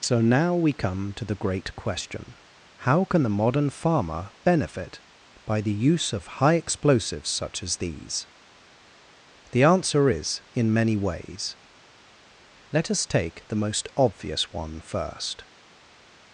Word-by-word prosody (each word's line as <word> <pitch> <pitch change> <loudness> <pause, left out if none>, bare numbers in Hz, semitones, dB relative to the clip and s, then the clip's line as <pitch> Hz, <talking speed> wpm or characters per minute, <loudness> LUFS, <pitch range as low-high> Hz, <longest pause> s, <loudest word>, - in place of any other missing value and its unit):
So 120 -2 +2
now 130 +10 +4
we 160 -4 +3
come 100 -2 -4
to - - -8
the 105 -3 -5
great 95 -2 -4
question, - - -7 0.4
how 180 +5 +3
can 180 -3 +3
the 105 -7 0
modern 135 +7 +2
farmer 100 - -1
benefit 175 -7 0 0.5
by 110 -1 -1
the 105 0 -1
use 145 +11 +2
of - - -8
high 150 +5 +7
explosives 145 -6 +1
such - - -3
as 90 -1 -1
these? 85 -5 -5 1.2
The 125 - +4
answer 155 -4 +6
is, 130 - 0
in 115 -3 +2
many 115 0 +3
ways. 95 -6 -5 1.1
Let 155 +8 +1
us 210 -4 +2
take 85 0 -2
the 110 - -3
most 105 -1 -1
obvious - - +1
one 80 0 -8
first. - - -6
115 Hz, 135 wpm, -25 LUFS, 100-155 Hz, 1.2 s, high